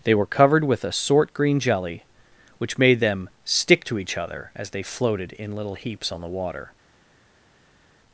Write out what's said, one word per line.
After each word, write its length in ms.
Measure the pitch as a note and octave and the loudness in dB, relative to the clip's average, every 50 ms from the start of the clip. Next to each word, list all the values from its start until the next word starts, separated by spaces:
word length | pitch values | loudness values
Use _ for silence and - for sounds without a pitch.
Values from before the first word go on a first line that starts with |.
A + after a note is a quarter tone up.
| _ | _
They 100 | A2+ A2 | 4 4
were 120 | G#2 G2+ | 4 2
covered 380 | - - - C#3 C#3 D3+ D#3 D#3 | 0 4 4 6 6 6 4 4
with 200 | C#3 A#2+ - - | 2 0 0 0
a 80 | F#2 | -6
sort 420 | - - - - C#3+ D3 D3+ - _ | -4 -4 0 4 4 4 4 2 _
green 260 | - D3 D3 C#3+ C#3 | 0 2 2 2 2
jelly 440 | A#2+ B2 A2 F#2 F2+ F2 E2+ - _ _ _ - _ _ _ _ _ _ _ | 2 2 0 0 0 -6 -8 -10 _ _ _ -20 _ _ _ _ _ _ _
which 200 | _ A#2+ - - | _ -6 -6 0
made 220 | - C3 B2+ B2+ A2+ | 4 6 6 6 6
them 280 | A2+ G#2+ G2+ F#2+ F2+ - _ _ _ | 2 0 0 -2 -6 -10 _ _ _
stick 400 | - - - - - - - - | -4 -4 -4 4 2 2 2 2
to 120 | - B2 | -6 -4
each 200 | G#2 F#2 - - | -4 -4 -4 -6
other 340 | - F2 - D#2 D2 - - _ | -6 -6 -6 -8 -12 -14 -14 _
as 140 | - G#2+ - | -12 -12 -8
they 140 | - G2 F#2+ | -8 -8 -8
floated 500 | - - - B2+ A#2 G#2+ F#2+ F#2 E2+ - | -8 -4 0 0 0 0 0 -4 -8 -10
in 220 | - G#2+ G#2 G#2 | -12 -10 -8 -8
little 180 | G#2 G#2 G2+ F#2+ | -8 -8 -8 -8
heaps 380 | F#2 - B2 G#2+ - - - | -8 -8 -8 -8 -6 -8 -8
on 100 | G2+ E2+ | -8 -6
the 60 | E2+ | -8
water. 440 | E2+ F2+ F#2 F#2 F2 - C#2+ C2+ - _ _ _ _ _ _ _ _ _ _ _ _ _ _ _ _ _ _ _ _ _ _ _ _ _ _ _ _ | -8 -6 -4 -4 -6 -6 -8 -12 -14 _ _ _ _ _ _ _ _ _ _ _ _ _ _ _ _ _ _ _ _ _ _ _ _ _ _ _ _